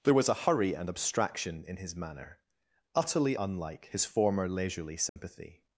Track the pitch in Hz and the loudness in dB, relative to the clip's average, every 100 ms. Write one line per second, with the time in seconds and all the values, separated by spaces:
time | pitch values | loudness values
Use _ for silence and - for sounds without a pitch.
0 | - 135 123 110 - 151 95 82 87 87 | 6 6 4 2 4 4 2 0 -4 -4
1 | - - 107 - 90 82 80 90 92 85 | -2 0 0 -2 -8 -8 -10 -10 -8 -8
2 | 82 73 64 - _ _ _ _ _ - | -8 -10 -14 -18 _ _ _ _ _ -2
3 | 160 170 139 117 98 95 80 78 - 101 | 0 0 0 0 -2 -4 -6 -10 -8 -4
4 | - - 104 98 92 92 92 90 80 80 | -2 2 4 4 0 0 -2 -4 -8 -4
5 | - - 90 - 80 85 _ | -6 -6 -14 -14 -18 -18 _